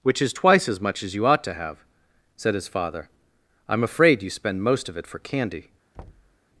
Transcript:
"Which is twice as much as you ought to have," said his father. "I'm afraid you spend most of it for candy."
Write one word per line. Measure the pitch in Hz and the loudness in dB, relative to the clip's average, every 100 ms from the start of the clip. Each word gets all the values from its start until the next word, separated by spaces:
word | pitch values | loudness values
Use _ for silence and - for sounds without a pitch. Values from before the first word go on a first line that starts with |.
"Which | 131 - | 0 0
is | 135 | -2
twice | - 185 190 - | 2 6 6 2
as | 95 | -2
much | 101 - | -4 -4
as | 98 | -8
you | 101 120 | 0 2
ought | 147 | 2
to | - | 0
have," | 85 82 - _ _ _ _ _ - | -8 -10 -12 _ _ _ _ _ -4
said | 113 | -2
his | 101 - | -2 -4
father. | 98 85 82 - _ _ _ _ _ - | -4 -4 -8 -14 _ _ _ _ _ -4
"I'm | 107 | -2
afraid | 117 - 165 120 | -2 6 6 6
you | 95 | -2
spend | - 110 95 | -6 -6 -2
most | 107 131 - | 0 0 -2
of | 85 | -12
it | - | -12
for | - | -16
candy." | - 139 110 85 - _ _ - - - _ _ _ _ | -6 -4 -4 -6 -14 _ _ -20 -20 -20 _ _ _ _